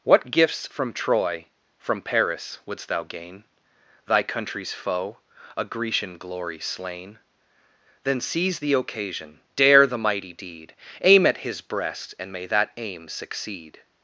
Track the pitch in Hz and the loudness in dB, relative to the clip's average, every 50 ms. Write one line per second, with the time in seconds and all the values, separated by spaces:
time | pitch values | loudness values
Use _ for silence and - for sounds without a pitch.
0 | _ 120 139 - - 131 120 160 165 156 - - - - - - 135 120 110 - | _ 8 6 6 6 0 4 4 4 4 2 -10 -12 -10 -6 -6 -6 -4 -4 -4
1 | - - 123 110 95 87 85 82 85 _ _ _ _ _ _ _ _ - 113 101 | 0 2 2 2 2 0 -2 -4 -10 _ _ _ _ _ _ _ _ -2 -2 -2
2 | - - 120 117 107 90 82 80 - - - - _ - 101 101 - - 92 85 | -2 0 2 2 2 2 0 -6 -8 -14 -16 -16 _ -10 -10 -10 -6 -4 -4 -4
3 | 82 80 - 85 85 87 92 104 110 _ _ _ _ _ _ _ _ _ _ _ | -4 -6 -10 -12 -12 -12 -14 -16 _ _ _ _ _ _ _ _ _ _ _ _
4 | _ - 110 104 104 - - 117 107 101 - 101 95 - - - - 101 90 90 | _ 2 2 2 2 0 -4 -6 -6 -4 -8 -8 -8 -8 -10 -6 -4 -2 -2 -2
5 | 92 101 113 _ _ _ _ - - - - - 113 104 - 113 117 113 107 - | -2 -4 -8 _ _ _ _ -20 -20 -10 -8 -8 -6 -6 -4 -4 -4 -2 -2 -2
6 | 104 95 90 87 - 90 90 90 87 85 82 80 - - - - 92 92 87 87 | -4 -4 -10 -12 -10 -8 -6 -6 -6 -6 -8 -8 -8 -8 -8 -6 -6 -8 -8 -8
7 | 90 98 110 113 _ _ _ _ _ _ _ _ _ _ _ _ _ _ _ _ | -12 -14 -18 -20 _ _ _ _ _ _ _ _ _ _ _ _ _ _ _ _
8 | _ 135 135 123 - - - 165 180 190 175 - 151 143 139 131 127 - - 113 | _ -2 -2 0 -2 -2 -2 0 0 0 -2 -2 2 2 2 2 2 -2 -6 -6
9 | 104 98 87 - 82 76 76 _ _ _ _ - 135 139 143 139 139 131 123 113 | -6 -6 -6 -8 -10 -12 -16 _ _ _ _ 4 6 8 8 8 8 6 2 -2
10 | 110 107 104 101 95 92 87 - 92 90 85 80 80 - _ _ - - - - | 0 0 0 -2 -6 -12 -14 -14 -14 -14 -14 -14 -18 -20 _ _ -20 -20 -12 0
11 | - 190 196 196 180 143 120 - - 123 101 - - _ 110 101 90 80 - - | 6 8 8 8 8 6 2 2 -4 -6 -6 -6 -6 _ -2 -2 -2 -2 -4 -6
12 | - - - - 92 95 95 90 92 92 110 104 104 - _ - 117 104 92 82 | -12 -14 -10 -12 -10 -10 -8 -10 -4 0 0 0 0 0 _ -8 -8 -8 -8 -10
13 | 82 80 - - - _ - - - 113 101 87 80 78 - - _ _ _ _ | -12 -12 -10 -12 -10 _ -10 -10 -8 -10 -10 -12 -12 -18 -20 -20 _ _ _ _